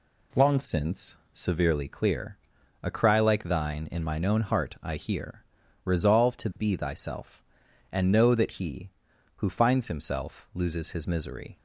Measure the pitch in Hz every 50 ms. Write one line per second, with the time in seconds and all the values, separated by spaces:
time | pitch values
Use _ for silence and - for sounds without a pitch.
0 | _ _ _ _ _ _ - 123 135 143 143 131 - - - 78 73 80 90 -
1 | - - - _ _ _ _ - - - 85 80 87 82 78 71 71 69 - -
2 | 110 104 80 64 53 - 101 _ _ _ _ _ _ _ _ _ - 90 - -
3 | - 107 107 110 110 110 107 104 - 87 85 82 76 76 73 76 78 78 - 85
4 | 80 78 78 80 87 98 107 110 110 - 113 92 71 62 - - - 80 78 76
5 | - - 101 80 - - - - _ _ _ _ _ _ _ _ _ 92 92 87
6 | 87 101 107 113 120 123 - - - 110 - - 107 107 95 78 76 71 69 -
7 | - 73 64 - - - - _ _ _ _ _ _ _ _ _ _ _ - 95
8 | 92 92 101 110 117 120 123 113 107 - - - 98 80 67 - - - _ _
9 | _ _ _ _ _ _ _ _ - 95 - - 117 123 131 131 123 - 82 73
10 | - - 67 67 67 76 - - - _ - 90 90 85 80 85 80 - - 85
11 | 76 85 87 82 76 76 62 57 - - - _